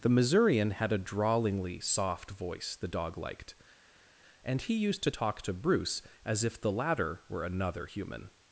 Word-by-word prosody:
The 115 - +3
Missourian 125 - +6
had 110 +2 -1
a 110 - +4
drawlingly 100 -1 0
soft 95 0 +1
voice 95 -3 -6
the - - -6
dog - - -4
liked, - - -9 0.9
and 130 +1 -2
he 230 -1 0
used 205 -2 0
to 150 - +3
talk 110 -7 -1
to 100 - -3
Bruce 90 - +1 0.2
as 110 0 +1
if 115 -1 -2
the 110 - +1
latter 100 - -1
were - - -5
another 90 0 -3
human. - - -9
105 Hz, 170 wpm, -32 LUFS, 95-120 Hz, 0.9 s, Missourian